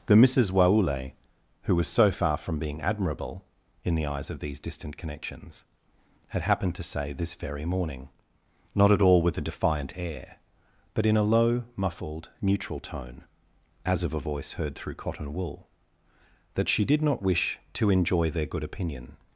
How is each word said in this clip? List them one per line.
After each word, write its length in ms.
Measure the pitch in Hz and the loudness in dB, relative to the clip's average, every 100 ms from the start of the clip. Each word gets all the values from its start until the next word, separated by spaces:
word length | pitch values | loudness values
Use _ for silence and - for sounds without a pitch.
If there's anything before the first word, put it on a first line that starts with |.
| - | 6
The 80 | |
Missus 360 | 104 123 139 101 | 8 8 4 2
Waule 600 | 95 90 107 85 67 67 - _ _ _ _ | 4 4 4 2 -2 -6 -14 _ _ _ _
who 100 | - | 0
was 120 | 85 85 | 2 4
so 220 | - 104 | 6 4
far 280 | 92 85 73 | 4 -2 -2
from 200 | - 78 | -4 -4
being 240 | 76 73 | -4 -4
admirable 640 | 80 104 90 67 65 90 _ _ _ _ | -4 -2 -4 -4 -8 -10 _ _ _ _
in 100 | - | -2
the 140 | 82 76 | -2 -2
eyes 240 | 71 71 | -4 -6
of 80 | 78 | -6
these 200 | 76 71 | -8 -8
distant 380 | - - 76 - | -8 -8 -8 -8
connections, 680 | 82 76 - - 80 - _ _ _ _ _ _ _ | -10 -8 -12 -12 -16 -20 _ _ _ _ _ _ _
had 120 | 95 | -4
happened 320 | 82 104 95 | 0 0 0
to 100 | - | 0
say 300 | 82 82 71 | -2 -2 -4
this 220 | 71 85 | -2 -4
very 300 | - 71 73 | -4 -6 -4
morning 440 | 80 92 82 67 67 _ _ _ _ _ _ | -2 -2 -2 -6 -14 _ _ _ _ _ _
(not 180 | 101 101 | 4 6
at 100 | 101 | 8
all 200 | 95 90 | 8 6
with 160 | 85 80 | 4 0
a 100 | 73 | -6
defiant 460 | - 90 76 71 | -2 0 0 -4
air, 420 | 90 85 69 - - _ _ _ _ _ | -6 -8 -8 -12 -20 _ _ _ _ _
but 100 | - | -2
in 100 | 107 | 2
a 80 | 107 | 2
low, 420 | 107 113 117 120 117 | 4 2 2 0 -6
muffled, 560 | - 95 - 78 80 - _ | -4 -4 -4 -8 -8 -12 _
neutral 380 | 98 101 - 73 | 0 0 -2 -8
tone, 460 | - 71 64 64 - _ _ _ _ _ | -6 -10 -10 -14 -20 _ _ _ _ _
as 180 | - 87 | -2 0
of 120 | 82 | 0
a 40 | 76 | -2
voice 340 | 76 73 - | -4 -4 -4
heard 200 | - 78 | -4 -6
through 220 | 71 - | -6 -10
cotton 380 | 71 - 82 73 | -8 -8 -6 -8
wool) 340 | 78 85 71 - _ _ _ _ _ _ _ _ | -6 -6 -8 -18 _ _ _ _ _ _ _ _
that 140 | - 95 | -4 -2
she 140 | - | 0
did 200 | 101 147 | 0 2
not 180 | 151 131 | 0 0
wish 380 | 95 87 - - _ | 0 0 -2 -8 _
"to 180 | - 104 | 0 2
enjoy 400 | 92 90 87 82 | 4 2 2 0
their 160 | 80 73 | -2 -4
good 160 | - | -4
opinion." 540 | 76 - 87 67 62 - _ | -6 -6 -6 -6 -12 -18 _